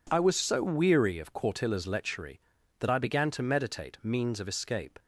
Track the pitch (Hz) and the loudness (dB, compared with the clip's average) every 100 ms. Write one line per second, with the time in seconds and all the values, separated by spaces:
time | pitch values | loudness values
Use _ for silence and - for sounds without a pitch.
0 | - 165 180 175 - - 190 151 180 160 | 0 2 4 2 0 0 0 2 6 6
1 | 104 85 78 - 110 - 117 101 90 101 | 4 0 -8 -4 -4 -2 -2 -2 -2 -4
2 | - - 76 67 _ _ _ _ - 127 | -4 -8 -12 -14 _ _ _ _ 0 0
3 | 127 143 151 - 127 143 127 - 67 - | 2 0 0 0 0 0 -2 -6 -10 -8
4 | 110 123 120 104 92 - - 110 73 - | -2 0 0 -2 -4 -6 -4 -4 -4 -14